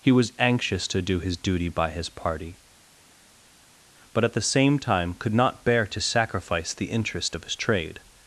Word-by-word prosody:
He 135 - +5
was 125 -3 +4
anxious 125 -7 +2
to 95 - 0
do 90 0 -1
his 90 0 -4
duty 90 -2 -1
by 80 0 -1
his 85 0 -6
party, 80 +1 -6 1.5
but 115 - +2
at 115 - +1
the 115 - -1
same 135 +6 +4
time 90 -9 0
could 110 +5 -4
not 125 +3 +2
bear 120 -2 +4
to 105 +2 -7
sacrifice 110 -1 0
the - - -5
interest 110 -1 -2
of - - -7
his - - -4
trade. - - -1
105 Hz, 180 wpm, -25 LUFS, 90-120 Hz, 1.5 s, He